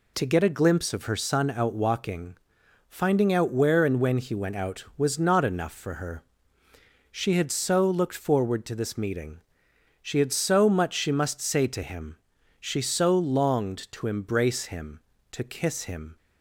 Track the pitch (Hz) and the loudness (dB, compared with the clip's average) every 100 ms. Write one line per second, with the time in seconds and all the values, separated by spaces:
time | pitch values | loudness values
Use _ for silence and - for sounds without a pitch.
0 | _ - 135 160 196 135 160 170 - 98 | _ -6 0 2 2 4 4 4 0 -6
1 | - 107 - 139 139 117 117 107 110 117 | -4 -4 0 0 -2 -2 -2 0 0 0
2 | - 87 87 90 _ _ _ _ _ - | -4 -10 -12 -18 _ _ _ _ _ -4
3 | 185 196 202 180 165 127 147 165 156 127 | 0 2 4 4 2 2 4 4 4 2
4 | 127 127 127 104 95 101 95 95 - - | 2 0 -2 -6 -4 -4 -6 -6 -14 -2
5 | 143 139 170 180 127 90 85 - 101 85 | -2 2 2 4 2 -2 -6 -10 -10 -8
6 | 90 82 _ _ _ _ _ _ _ _ | -10 -10 _ _ _ _ _ _ _ _
7 | _ - - 180 151 - - 185 190 180 | _ -4 0 2 0 -2 2 2 4 2
8 | 180 - - 143 120 117 - 113 113 - | -2 -2 2 2 2 -2 -4 -6 -6 -4
9 | 104 87 76 76 _ _ _ _ _ _ | -4 -4 -10 -16 _ _ _ _ _ _
10 | - 147 143 - - 190 214 190 175 - | -2 0 2 0 2 4 6 4 2 0
11 | - 143 147 - - 151 131 117 82 90 | -2 0 -2 -4 -2 0 0 -2 -8 -10
12 | 78 78 _ _ _ _ - 143 131 - | -12 -16 _ _ _ _ -6 -4 -4 2
13 | 175 185 160 135 139 123 101 95 - - | 4 4 2 2 4 2 -2 -6 -12 -6
14 | 113 104 98 117 123 120 - 87 76 76 | -4 -4 0 2 2 0 -8 -10 -10 -16
15 | _ _ _ - 131 - 165 - - 85 | _ _ _ -12 -10 -4 -4 -4 -8 -10
16 | 78 78 _ _ | -12 -18 _ _